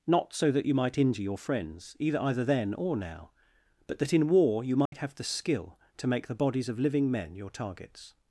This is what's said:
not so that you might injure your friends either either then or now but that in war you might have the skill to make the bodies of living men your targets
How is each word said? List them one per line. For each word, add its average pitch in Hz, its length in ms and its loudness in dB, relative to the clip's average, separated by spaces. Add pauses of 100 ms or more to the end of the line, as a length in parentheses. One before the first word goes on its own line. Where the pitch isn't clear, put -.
not - 260 2
so 156 180 2
that 131 140 0
you 147 80 2
might 127 240 0
injure 131 240 4
your 98 160 -4
friends 87 600 -6
either 151 200 0
either 131 240 0
then 117 300 2
or 180 220 -2
now 82 360 -8 (560)
but - 120 -6
that 143 140 0
in 156 160 4
war 139 340 6
you 131 120 0
might 139 220 2
have 139 180 -8
the - 80 -10
skill 90 540 -4 (200)
to - 100 -4
make 123 200 0
the 123 80 -6
bodies 127 340 0
of 113 100 -6
living 139 320 2
men 87 240 -4
your 98 160 -10
targets - 640 -10 (160)